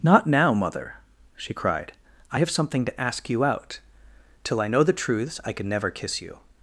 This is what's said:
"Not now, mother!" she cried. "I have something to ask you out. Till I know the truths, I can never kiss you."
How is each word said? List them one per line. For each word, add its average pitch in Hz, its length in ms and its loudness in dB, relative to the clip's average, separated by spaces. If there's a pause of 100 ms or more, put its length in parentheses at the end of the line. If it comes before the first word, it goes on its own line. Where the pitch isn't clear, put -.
"Not 180 240 6
now, 147 260 4
mother!" 90 420 -2 (400)
she - 180 -12
cried. 85 400 -2 (380)
"I - 80 0
have 165 140 2
something 147 340 0
to - 160 -6
ask - 280 -6
you 120 140 2
out. - 360 -2 (640)
Till 113 180 -2
I 104 60 0
know 123 160 4
the 151 100 4
truths, 123 520 -4
I 110 80 -4
can 101 140 -6
never 101 240 -2
kiss - 300 -8
you." 87 180 -16 (240)